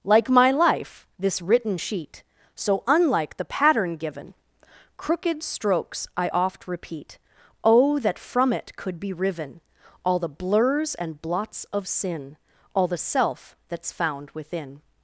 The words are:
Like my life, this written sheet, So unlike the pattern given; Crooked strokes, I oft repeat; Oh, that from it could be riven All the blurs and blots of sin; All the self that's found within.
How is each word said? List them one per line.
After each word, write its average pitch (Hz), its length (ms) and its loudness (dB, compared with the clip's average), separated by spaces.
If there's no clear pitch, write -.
Like 220 260 4
my 254 200 6
life, 269 560 0
this 185 240 -2
written 208 340 2
sheet, - 480 -8
So 196 320 0
unlike 269 500 2
the 175 120 -6
pattern 226 480 0
given; 143 380 -8
Crooked 330 460 -2
strokes, - 760 -2
I 180 180 0
oft 185 340 -2
repeat; 170 520 -10
Oh, 269 380 6
that 214 180 0
from 247 340 0
it - 220 -6
could 175 240 -8
be 190 140 -6
riven 170 480 -4
All 180 140 2
the 156 160 -4
blurs 240 600 2
and 165 260 -8
blots 175 500 -4
of 202 160 -4
sin; 151 480 -6
All 185 140 2
the 170 80 -2
self - 580 -2
that's - 240 -8
found 147 380 -4
within. 151 500 -10